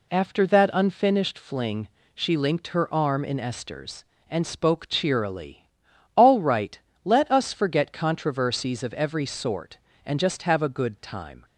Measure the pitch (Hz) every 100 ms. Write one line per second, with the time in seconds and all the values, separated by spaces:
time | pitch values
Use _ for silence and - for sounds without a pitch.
0 | _ 180 190 - 190 202 196 185 196 -
1 | 202 196 190 - - 135 117 107 107 _
2 | _ - - 160 139 165 - 175 165 156
3 | 147 139 143 139 120 - - 69 69 -
4 | _ _ _ 165 165 - 160 165 - -
5 | 160 127 104 92 73 - _ _ _ _
6 | _ - 254 254 151 117 101 - _ _
7 | 175 240 294 262 - - 196 147 143 -
8 | 160 160 156 135 123 117 127 120 123 -
9 | 151 160 139 - 131 95 - - _ _
10 | - 143 185 - 175 160 147 131 120 104
11 | - 98 76 64 _